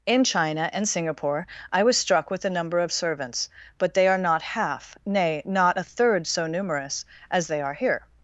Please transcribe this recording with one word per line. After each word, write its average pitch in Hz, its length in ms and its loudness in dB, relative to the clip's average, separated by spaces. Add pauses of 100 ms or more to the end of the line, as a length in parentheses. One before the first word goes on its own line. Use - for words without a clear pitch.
In 254 180 4
China 160 500 0
and 202 160 -4
Singapore, 156 580 -2 (260)
I 190 120 2
was - 140 4
struck 165 320 2
with 185 120 -4
the 202 80 -2
number 175 300 0
of 170 120 0
servants, 139 580 -4 (280)
but 180 160 0
they 190 140 4
are 190 100 4
not 170 240 2
half, - 540 -6 (100)
nay, 175 400 0
not 185 340 2
a 185 60 -2
third 214 440 2
so 170 200 -2
numerous, 160 580 -4 (260)
as 175 160 0
they 151 140 -2
are 139 140 -4
here. 180 300 -2 (180)